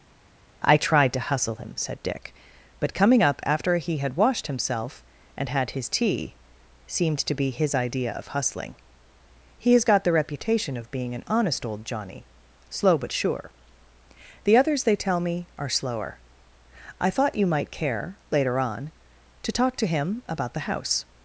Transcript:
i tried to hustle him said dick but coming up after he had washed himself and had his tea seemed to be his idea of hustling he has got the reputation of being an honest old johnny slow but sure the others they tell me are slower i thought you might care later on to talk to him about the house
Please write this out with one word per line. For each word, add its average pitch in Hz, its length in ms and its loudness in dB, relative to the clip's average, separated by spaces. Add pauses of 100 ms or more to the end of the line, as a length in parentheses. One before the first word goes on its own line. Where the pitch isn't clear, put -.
(640)
i 151 120 8
tried 143 360 4
to 127 60 -2
hustle 123 380 -2
him - 180 -12
said - 280 -6
dick - 300 -8 (460)
but - 140 -2
coming 233 280 6
up 143 220 2
after 175 340 0
he 165 200 -2
had 135 200 -2
washed 226 300 2
himself 127 560 -4 (320)
and 135 140 -4
had 131 220 -2
his 135 180 -6
tea 135 480 -2 (500)
seemed 156 320 0
to - 160 -2
be 135 160 0
his 143 240 -2
idea 123 380 -2
of - 160 -8
hustling - 480 -6 (800)
he 247 160 4
has 240 100 6
got 202 220 4
the 170 80 4
reputation 151 640 -2
of 120 140 -10
being 123 240 -4
an 120 120 -8
honest 220 380 0
old 110 200 -6
johnny 101 420 -8 (420)
slow 185 280 4
but 131 140 -4
sure - 400 -4 (920)
the 214 140 6
others 269 260 4
they 214 120 4
tell 185 240 0
me 175 380 -4
are 139 120 -6
slower 117 500 -4 (800)
i 190 100 2
thought 269 260 2
you 202 120 2
might 156 240 0
care 147 480 -4 (100)
later 131 300 2
on 127 320 -4 (520)
to - 80 -4
talk 254 260 0
to 214 100 0
him 170 400 -2
about 139 260 -4
the - 140 -6
house - 380 -4 (200)